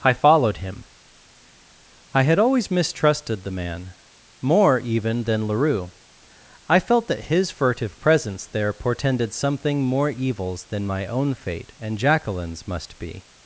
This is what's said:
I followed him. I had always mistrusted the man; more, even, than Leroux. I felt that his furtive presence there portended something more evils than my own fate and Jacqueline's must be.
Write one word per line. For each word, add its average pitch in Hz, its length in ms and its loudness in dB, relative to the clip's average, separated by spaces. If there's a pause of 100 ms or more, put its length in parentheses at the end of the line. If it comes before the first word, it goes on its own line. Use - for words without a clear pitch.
I 131 100 4
followed 135 440 4
him. 95 280 -10 (1300)
I 135 100 6
had 160 160 4
always 247 320 2
mistrusted 151 720 0
the 95 80 -6
man; 90 420 -6 (480)
more, 147 380 4
even, 113 440 -2
than 110 240 0
Leroux. 107 440 -2 (760)
I 170 120 4
felt 233 280 0
that - 180 -4
his 180 260 0
furtive 123 480 -2
presence 135 480 0
there 104 260 -2
portended 120 600 -2
something 143 500 -2
more 135 260 0
evils 110 600 -4
than 101 180 -4
my 98 180 -2
own 131 280 -2
fate - 460 -8
and 110 180 -6
Jacqueline's 98 680 -2
must - 300 -8
be. 87 260 -12 (220)